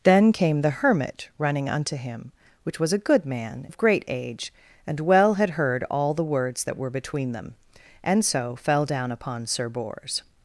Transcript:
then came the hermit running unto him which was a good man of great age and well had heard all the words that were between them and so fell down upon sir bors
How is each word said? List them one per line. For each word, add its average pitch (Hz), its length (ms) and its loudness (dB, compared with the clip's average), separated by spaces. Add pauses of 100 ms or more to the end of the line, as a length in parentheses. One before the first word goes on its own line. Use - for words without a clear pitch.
then 196 280 8
came 156 300 2
the 147 80 2
hermit 156 680 0
running 143 320 -2
unto 147 260 -2
him 123 360 -10 (320)
which - 160 -8
was 165 140 0
a 208 40 0
good 202 280 2
man 123 420 -8
of - 100 -18
great - 300 2
age 123 460 -8 (340)
and 151 140 -4
well 190 340 6
had 196 160 2
heard 135 340 0
all 143 280 -2
the 165 120 -2
words 127 400 -2
that 127 120 -6
were 131 140 -6
between 135 420 -6
them 104 220 -12 (480)
and 208 220 2
so 120 300 -2
fell 147 300 2
down 131 260 -4
upon 117 360 -8
sir 120 220 -4
bors - 540 -8 (220)